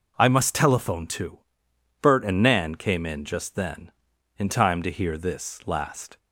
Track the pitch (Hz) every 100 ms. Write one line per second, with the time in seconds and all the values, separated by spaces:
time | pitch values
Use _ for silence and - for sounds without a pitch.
0 | _ - 123 131 - - 156 127 - 85
1 | 82 - 87 - _ _ _ _ _ _
2 | 147 131 104 95 123 110 80 78 - 87
3 | 82 73 76 - - - 90 - 85 _
4 | _ _ _ _ 98 - 101 85 85 80
5 | 87 78 90 71 - - - 80 71 -
6 | - - _